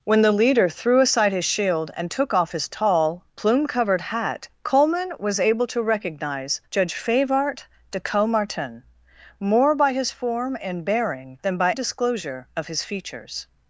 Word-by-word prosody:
When 220 +1 +4
the 215 - +6
leader 225 0 +5
threw 240 +9 +2
aside 235 -6 +5
his 180 -3 -1
shield 175 -6 0
and 170 0 -6
took 275 +4 -1
off 180 -4 +2
his 160 -3 -3
tall 175 -5 +1
plume 245 +8 +2
covered 235 -10 +1
hat, 225 +5 -4 0.2
Coleman 335 +6 +2
was 205 0 -1
able 225 +5 +2
to 235 0 -3
recognize 155 -11 -3
Judge 190 -4 0
Favart 270 +3 0 0.3
de 190 - -5
Caumartin, 205 - -1 0.6
more 235 +9 +4
by 285 -2 +3
his 260 -2 -1
form 245 +2 -4
and 180 -3 -6
bearing 130 - -2
than 190 -2 -2
by 180 -1 +3
disclosure 220 - -3
of 160 -3 -4
his 160 -2 -2
features. 195 -3 -8
210 Hz, 160 wpm, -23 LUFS, 175-245 Hz, 0.6 s, the